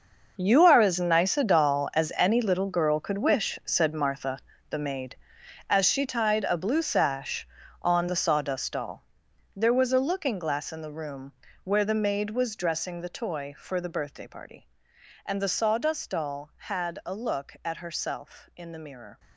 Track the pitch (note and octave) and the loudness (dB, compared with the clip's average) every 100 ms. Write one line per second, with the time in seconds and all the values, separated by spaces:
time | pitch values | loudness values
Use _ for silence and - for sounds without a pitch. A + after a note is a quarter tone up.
0 | _ _ - - F#3 B3+ F4 C4+ G#3 F3 | _ _ -18 -2 4 8 8 8 6 2
1 | F3 E3 F#3+ - A3+ E3 D3 C#3+ C#3+ - | 2 4 4 0 4 6 6 2 0 0
2 | D#3+ - F#3 A#3 A3 F3+ G3 F3+ D#3 D3+ | 0 2 2 4 2 0 0 2 2 2
3 | - G3+ C#4 B3+ - - - - D#3 D#3 | 0 -2 2 2 0 -8 -6 0 0 2
4 | C#3+ C3+ C3+ C3 - _ _ D3+ D3 C3+ | -2 -2 -6 -6 -12 _ _ -4 -4 -4
5 | B2+ - - - - - - G3 F#3+ - | -8 -14 -20 -20 -20 -20 0 2 2 0
6 | C#4 A#3+ A3 G#3+ G#3 F3 F#3 D4+ - G3 | -2 0 0 0 0 -2 0 -2 0 2
7 | D3+ C3+ C3+ - - - - - F3 F3 | 2 0 -6 -8 -10 -20 -20 -6 0 2
8 | F3 F3 - D3+ C#3+ C3 - C#3 A2 F#2 | 2 0 2 2 0 -4 -4 -6 -6 -10
9 | _ _ _ _ _ G3 A3 B3 B3 B3+ | _ _ _ _ _ 0 2 4 4 2
10 | C4+ F#4+ C#4 G3 D#3+ D3 - D#3+ D#3 D3+ | 2 -2 -2 -2 -2 -2 -4 -8 -8 -6
11 | D3+ C#3 C3+ _ - - F#3 G#3 G#3 G#3+ | -6 -8 -12 _ -20 -14 0 0 2 2
12 | G3+ G3+ G#3 A3+ B3 - F3 D#3 - F3 | 2 0 -2 -2 -2 -2 -2 -2 -4 -6
13 | F3 - G#3+ D#3 C#3+ C#3+ - F#3 F3 D#3+ | -8 -6 -4 -4 -6 -12 -4 -4 -2 -4
14 | D3 - G2+ - - - _ _ _ _ | -6 -8 -14 -12 -14 -18 _ _ _ _
15 | - - - G3 F#3+ - A3 A3+ D4+ D#4 | -20 -14 -6 -2 -2 0 2 2 0 -4
16 | - E3+ D3 C#3+ D3 _ - F#3+ F3 E3+ | -4 -4 -2 -6 -12 _ -6 -4 -4 -6
17 | - G3+ A#3+ C#3+ - - E3+ E3 E3+ - | -8 -4 -2 -2 -4 -10 -8 -6 -8 -6
18 | D#3+ C3 C3 - - - E3+ D#3+ D3+ B2+ | -6 -6 -10 -20 -20 -14 -12 -10 -10 -12
19 | G#2+ - _ | -16 -18 _